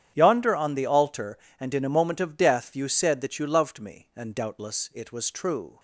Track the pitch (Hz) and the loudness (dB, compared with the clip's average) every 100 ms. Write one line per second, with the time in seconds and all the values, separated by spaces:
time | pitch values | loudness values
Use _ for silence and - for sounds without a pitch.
0 | _ 147 170 240 233 165 151 139 127 143 | _ 6 6 6 0 0 -2 -2 2 4
1 | 147 - 104 107 _ _ 131 139 135 151 | 4 -2 -10 -10 _ _ -4 -4 0 2
2 | 170 170 175 151 175 123 - 135 135 - | 0 -2 -6 4 4 4 -2 -8 -4 0
3 | 170 139 131 - 147 160 151 - 101 80 | 0 0 -4 -6 0 2 0 -6 -14 -16
4 | _ - 113 107 110 - 104 - - 120 | _ -14 -8 -6 -6 -6 -10 -8 -10 -12
5 | 110 120 - - 185 139 78 - | -12 -8 -8 -6 -4 -4 -8 -16